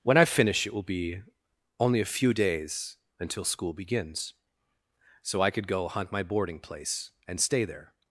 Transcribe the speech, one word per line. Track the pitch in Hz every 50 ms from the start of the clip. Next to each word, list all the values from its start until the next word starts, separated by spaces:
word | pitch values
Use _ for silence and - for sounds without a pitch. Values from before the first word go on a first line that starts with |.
| _
When | 120 135
I | 160 170
finish | - - - 117 107 98 - -
it | 104 110
will | 104 95
be | - 95 90 87 85 87 98 104 - _ _ _ _ _ _ _ _ _ -
only | 123 123 123 113
a | 104
few | - - - 131 127 110
days | 107 104 95 85 78 78 78 - - - - - _ _ _ _ _
until | 87 82 - 104
school | 87 - - - 98 85
begins, | 78 101 95 90 120 117 85 78 78 - - - - _ _ _ _ _ _ _ _ _ _ _ _ _ _ _ - _
so | _ - - 95
I | 95 101
could | - 113 98
go | - 98 95 90 85
hunt | - 104 95 -
my | 104 101
boarding | 95 87 104 107 98 85 82 78
place | - - 82 73 76 - - - - - _ _ _
and | - 90 90
stay | - - 143 127 110
there." | 87 73 69 76 - _ _ _ _